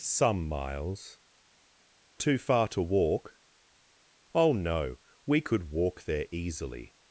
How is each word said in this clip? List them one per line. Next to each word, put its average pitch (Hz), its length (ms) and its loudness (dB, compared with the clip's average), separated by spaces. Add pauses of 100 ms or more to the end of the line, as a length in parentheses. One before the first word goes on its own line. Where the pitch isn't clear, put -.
"Some 104 440 2
miles." 71 720 -6 (1000)
"Too 143 180 0
far 117 320 2
to - 120 -2
walk?" 90 580 0 (960)
"Oh, 165 180 6
no, 82 460 0 (280)
we 147 140 2
could 92 300 -2
walk 85 340 0
there 73 260 -2
easily." 76 680 -8 (140)